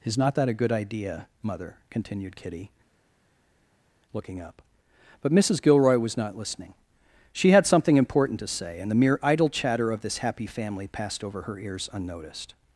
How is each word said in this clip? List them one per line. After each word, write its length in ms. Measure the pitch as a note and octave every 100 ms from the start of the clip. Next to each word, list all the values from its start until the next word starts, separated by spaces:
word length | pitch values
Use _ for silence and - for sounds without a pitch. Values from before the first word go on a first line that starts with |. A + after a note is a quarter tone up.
Is 140 | A#2 A2
not 200 | C3+
that 140 | D3 C3
a 40 |
good 180 | A2 A#2+
idea, 560 | A2+ G#2 A2 G2 E2 - _
mother?" 320 | A2 F2 F2 - _
continued 480 | A#2 G2 G2+ F#2 -
Kitty, 340 | F#2+ E2+ G2 _ _ _ _ _ _ _ _ _ _ _ _ _ _
looking 260 | G#2+ - F#2
up. 220 | D#2+ - _ _ _ _ _ _
But 120 | C#3
Missus 280 | F3 G3 F3
Gilroy 380 | D3+ C#3+ C3 B2
was 180 | A2+ -
not 200 | G#2+ G2
listening. 380 | G2+ - F#2 - _ _ _ _ _
She 180 | - F#3
had 160 | G3 -
something 300 | F3 D#3+ C#3+
important 420 | B2 D3 C3+ G#2+
to 80 | G#2+
say, 300 | - F2 E2+
and 120 | G2
the 60 | A2
mere 240 | C3 C#3+
idle 260 | C#3+ D#3 D#3+
chatter 420 | - C3 A#2 A2+
of 100 | A2
this 180 | G#2 -
happy 280 | A#2+ - A2
family 400 | - G#2+ G2 G2
passed 360 | - G#2 -
over 200 | G#2 G2
her 140 | F2+ G2+
ears 320 | G#2 F#2 -
unnoticed. 640 | G#2 F2 E2+ D#2 - - _ _